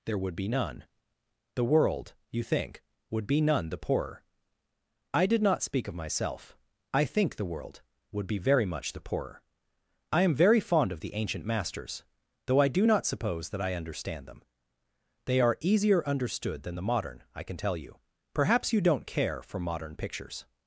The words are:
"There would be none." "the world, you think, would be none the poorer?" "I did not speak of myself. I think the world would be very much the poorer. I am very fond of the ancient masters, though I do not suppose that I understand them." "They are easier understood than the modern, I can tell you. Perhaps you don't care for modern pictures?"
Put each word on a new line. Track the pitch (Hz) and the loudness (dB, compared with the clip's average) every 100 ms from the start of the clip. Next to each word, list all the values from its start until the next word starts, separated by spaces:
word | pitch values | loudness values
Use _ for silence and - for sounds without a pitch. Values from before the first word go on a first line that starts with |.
"There | - 104 | -2 -2
would | 95 | -2
be | 87 98 | -2 -2
none." | 131 87 60 - _ _ _ _ _ _ | -2 -2 -6 -16 _ _ _ _ _ _
"the | - | -2
world, | 120 156 120 71 62 - _ | 4 4 4 0 -6 -18 _
you | 117 | -6
think, | 117 143 64 - _ _ _ | -2 -2 -2 -12 _ _ _
would | 110 104 | -6 0
be | 147 | 2
none | 151 139 82 | 4 2 -2
the | 85 | -6
poorer?" | - 123 71 - _ _ _ _ _ _ _ _ _ | 0 0 -2 -10 _ _ _ _ _ _ _ _ _
"I | 143 190 | 0 2
did | 226 | 4
not | 208 170 | 4 2
speak | - 135 - | 0 -2 -2
of | |
myself. | 85 78 - 92 - - - _ _ _ | -6 -4 -2 -2 -4 -12 -20 _ _ _
I | 135 | 0
think | 151 - 196 | 0 0 0
the | - | -2
world | 92 80 67 - _ _ _ | -4 -4 -8 -14 _ _ _
would | 101 95 | -6 -2
be | 101 | 0
very | 92 139 | 4 4
much | 98 80 - | 2 -2 -6
the | - | -10
poorer. | - 85 65 - _ _ _ _ _ _ _ | -4 -4 -4 -14 _ _ _ _ _ _ _
I | 156 | 2
am | 190 | 2
very | 131 185 233 | 6 6 6
fond | - 165 110 | 4 2 2
of | 82 | -2
the | 92 | -4
ancient | 107 110 90 | -4 -2 -4
masters, | 104 113 87 - - - _ _ _ _ - | -2 -2 -2 -8 -10 -14 _ _ _ _ 2
though | 131 | 4
I | 139 | 4
do | 143 226 | 4 4
not | 208 - | 4 0
suppose | 117 110 82 82 | -4 -2 -4 -6
that | 95 | -4
I | 95 | -2
understand | 90 80 78 - 78 71 | -2 -4 -6 -6 -8 -10
them." | 57 _ _ _ _ _ _ _ _ - | -18 _ _ _ _ _ _ _ _ 0
"They | 127 | 4
are | 120 113 | 4 2
easier | 180 208 208 185 - | 2 2 4 2 2
understood | 139 123 - 101 76 | 0 -2 -2 -4 -4
than | 87 87 | -6 -4
the | 98 | 0
modern, | 120 73 60 _ | 0 -2 -12 _
I | 73 | -12
can | 82 87 | -8 -4
tell | 104 87 | -2 -2
you. | 67 - _ _ _ | -6 -16 _ _ _
Perhaps | - 143 240 - | 0 2 2 2
you | 220 | 2
don't | 175 135 - | 4 2 -2
care | - 107 69 | -2 -2 -2
for | - 95 | -8 -6
modern | 87 82 80 78 | -4 -4 -6 -8
pictures?" | 98 - 78 - - _ | -8 -8 -10 -14 -16 _